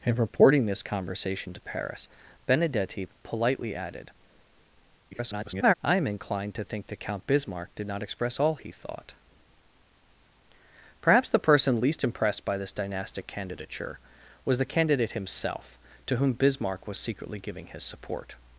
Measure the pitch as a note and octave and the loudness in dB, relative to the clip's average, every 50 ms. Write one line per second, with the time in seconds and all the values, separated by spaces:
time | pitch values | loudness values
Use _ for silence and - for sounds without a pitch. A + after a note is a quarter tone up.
0 | - A#2+ A#2 A#2+ A#2 - - - - C3+ D3 C#3+ A#2 G#2 G2 - - - G#2+ G2 | 0 0 2 2 0 0 6 8 8 8 8 6 2 2 0 -2 -2 -2 -4 -4
1 | F#2 F#2 F#2 - - F#2 G2 - - F2+ F2 - _ - - - G1+ - - - | -4 -4 -4 -2 -2 -2 -2 -4 -6 -10 -12 -12 _ -8 -6 -6 -6 -6 -6 -6
2 | - - - - - - - - _ - B2+ D3+ E3+ D#3+ C3 G#2+ G2 - - G2+ | -8 -10 -10 -20 -20 -20 -20 -10 _ 0 2 2 2 0 0 0 -2 -2 -4 -8
3 | F#2+ - _ _ _ - - A2 A2+ B2 C3+ - - A2+ D#2+ D#2 F#2 F2 - - | -8 -8 _ _ _ -8 -4 0 0 0 0 -2 -4 -6 -6 -6 -8 -8 -8 -12
4 | - - - - - _ _ - _ _ _ - _ _ _ - _ _ - _ | -14 -16 -20 -20 -20 _ _ -20 _ _ _ -20 _ _ _ -20 _ _ -20 _
5 | _ _ - - A#2+ - - G#2 G#2+ - - F#2+ - - F3 _ - B2+ F3 G3 | _ _ -8 -6 -6 -4 -4 -4 -4 -4 -2 2 4 4 2 _ 2 0 2 2
6 | D#3 A2 G#2 G2+ - - G#2+ G2 G2+ G#2 F#2+ - G#2 - - G#2+ F#2+ - G#2 - | 2 0 -2 -4 -4 -4 -4 -4 -4 -4 -6 -6 -6 -6 -6 -8 -6 -8 -10 -8
7 | - - G#2 G2 - - C3+ D3 - - F#2 F2 F2 - _ - G#2 G2+ G2+ G2+ | -6 -6 -6 -6 0 0 0 0 2 -2 -6 -8 -8 -10 _ -8 -6 -6 -4 -6
8 | G#2+ - - - A#2+ B2 - - D3 D#3 D#3 - - - - - - - - - | -6 -8 -4 -4 -2 -2 0 0 0 0 0 -2 -10 -16 -16 -12 -12 -12 -12 -12
9 | - - - _ _ - _ - _ _ _ _ _ _ _ _ _ _ _ _ | -14 -20 -20 _ _ -20 _ -20 _ _ _ _ _ _ _ _ _ _ _ _
10 | _ _ _ _ _ _ _ _ _ _ - - - - - - - - - _ | _ _ _ _ _ _ _ _ _ _ -20 -20 -20 -20 -20 -20 -20 -20 -20 _
11 | - D#3+ F#3 A#3+ C4 - - G#3 - - D3 C#3+ - C3+ B2 A2+ A#2 C#3 D#3+ - | 4 6 6 6 6 4 0 2 6 6 6 6 6 2 2 4 2 2 2 2
12 | - B2 - - - G#2+ G2+ - - G#2+ G2+ G2 G2 - - - G2 G2 G2 F#2+ | 0 -2 0 2 0 0 0 0 -2 -2 -2 -2 -4 -6 -4 -4 -4 -4 -4 -4
13 | F#2+ - - G2 - - - G#2+ G2 F#2 - - D#2 - - - - - - - | -4 -4 -6 -8 -8 -8 -8 -8 -6 -6 -8 -10 -10 -12 -8 -8 -8 -8 -10 -14
14 | - - - - - - - - - C3+ C3 A#2+ C3 - - E3 E3 D3+ D3 B2+ | -18 -20 -20 -20 -20 -20 -20 -6 0 0 2 2 0 0 2 0 2 4 4 2
15 | A#2 G#2+ - A2 G2 - - - - F#2 - - - - - - - - - - | 2 0 -2 -4 0 2 2 2 2 0 -4 -6 -10 -12 -20 -20 -20 -20 -20 -14
16 | - - C3 A#2 C#3 C3+ A#2+ - C#3+ C#3+ C3 - A2 F#2+ F#2+ - - G#2+ G2 - | -4 -2 0 2 2 0 2 4 4 2 4 2 -2 -4 -4 -4 -6 -2 0 2
17 | - - G#2 - - - G#2 G2+ - G#2 F2 F2+ E2+ - - - - - - - | 2 0 -2 -6 -8 -10 -10 -8 -8 -8 -10 -10 -12 -12 -8 -4 -4 -4 -4 -6
18 | - - - C2+ - - - - - - - | -8 -6 -6 -6 -6 -12 -18 -20 -20 -20 -20